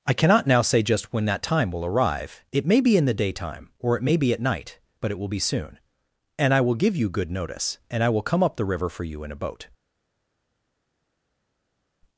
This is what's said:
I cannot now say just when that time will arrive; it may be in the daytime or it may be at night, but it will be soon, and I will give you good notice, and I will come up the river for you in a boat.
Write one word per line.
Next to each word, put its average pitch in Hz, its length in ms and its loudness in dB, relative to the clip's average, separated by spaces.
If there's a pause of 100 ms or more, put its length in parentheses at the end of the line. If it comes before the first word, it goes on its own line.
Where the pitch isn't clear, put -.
I 135 80 2
cannot 165 340 4
now 123 160 6
say 120 180 4
just 110 320 0
when 110 120 0
that 104 180 0
time 147 260 0
will 85 160 -4
arrive; 87 640 -2
it 139 140 -2
may 214 160 4
be 233 160 4
in 156 80 4
the 123 80 2
daytime 95 640 -4
or 120 200 0
it 104 60 -4
may 147 140 2
be 131 160 2
at 107 80 -4
night, 113 380 -4 (200)
but 107 120 -4
it 95 80 -6
will 101 80 -4
be 101 100 -4
soon, 95 400 -4 (640)
and 135 160 2
I 135 60 4
will 123 120 2
give 180 220 0
you 120 120 0
good 90 220 -2
notice, 90 480 -6 (100)
and 113 160 -2
I 120 60 2
will 107 140 0
come 175 180 0
up 175 140 0
the 113 100 -2
river 90 240 -2
for - 140 -8
you 76 200 -8
in 73 80 -10
a 73 40 -10
boat. - 320 -8 (2500)